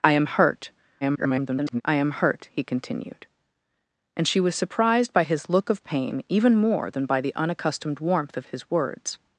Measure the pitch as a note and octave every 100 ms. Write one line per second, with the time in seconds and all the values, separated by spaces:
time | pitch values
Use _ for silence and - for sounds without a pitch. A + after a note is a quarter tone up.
0 | D#3 D3 D3 - D#3+ - - _ _ _
1 | C#3 C#3+ C3+ C3 C3+ C3 D3 A#2+ D#3+ D3
2 | D3 C#3+ D#3 - - - C3+ B2+ - -
3 | - - - _ _ _ _ _ _ _
4 | _ - E3 G3 F3+ - F3+ - A3+ A#3
5 | A#3+ F#3 D#3 D#3 - F3+ - G3+ - C#3
6 | B2+ C3 - G3+ A#3+ A3 G#3+ F3+ F#2+ C3+
7 | C3+ C3+ C3+ - D#3+ F3 D#3+ - D#3 C#3+
8 | D#3+ F3+ C#3+ C3 - C3 - E3+ C#3 -
9 | - - _